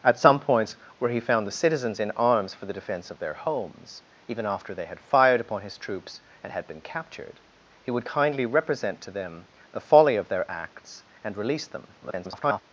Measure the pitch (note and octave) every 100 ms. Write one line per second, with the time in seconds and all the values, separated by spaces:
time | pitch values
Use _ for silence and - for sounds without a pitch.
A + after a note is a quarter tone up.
0 | C3 A#2+ D3+ C#3 C#3+ A#2+ G#2+ - - -
1 | A#2+ A#2+ A#2 A#2 G2+ - E3 D#3 B2 G2
2 | G#2 - A#2+ A#2 F#2+ - G2 G2 G2+ F2+
3 | - E2+ D#2+ D#2 - C#3+ F2+ - - -
4 | _ _ - A2+ G#2 G2 - F2+ E2+ F2
5 | - C3+ C3 B2 A#2 G#2 G2+ - - F#2+
6 | - - _ - F#2+ F2+ - D#2 - E3
7 | D#3+ - - - _ _ _ _ - B2
8 | A#2+ D3+ D3 C#3 A#2+ C#3 D#3 C3+ G#2 -
9 | - G2 F#2 E2 - _ - G#2+ - D3+
10 | D3+ A2 F2+ F#2 - E2+ D#2+ - - -
11 | _ - A2 G2 A2 D3+ - - - -
12 | - F#2 F3+ - - G#3 _